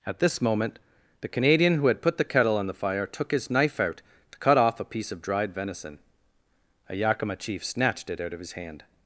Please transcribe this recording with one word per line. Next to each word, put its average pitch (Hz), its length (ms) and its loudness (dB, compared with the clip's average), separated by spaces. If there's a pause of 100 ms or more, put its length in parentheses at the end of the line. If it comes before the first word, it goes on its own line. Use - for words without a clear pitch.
At 101 140 -6
this - 220 2
moment, 113 380 -2 (420)
the 110 60 -8
Canadian 160 480 4
who 143 120 2
had 113 140 2
put 165 160 0
the 156 60 0
kettle 113 340 2
on 98 100 -2
the 92 60 -6
fire 98 320 -2
took - 260 -6
his 139 180 -2
knife 135 300 2
out 87 220 -2 (300)
to - 80 -20
cut 139 200 4
off 117 220 4
a 95 60 -4
piece - 260 -8
of 90 100 -8
dried 101 320 -2
venison. 87 460 -8 (880)
A 95 60 -8
Yakima 104 420 0
chief - 280 -8
snatched - 460 -2
it 87 100 -6
out 87 120 -6
of 85 60 -10
his 87 140 -12
hand. 82 320 -12 (220)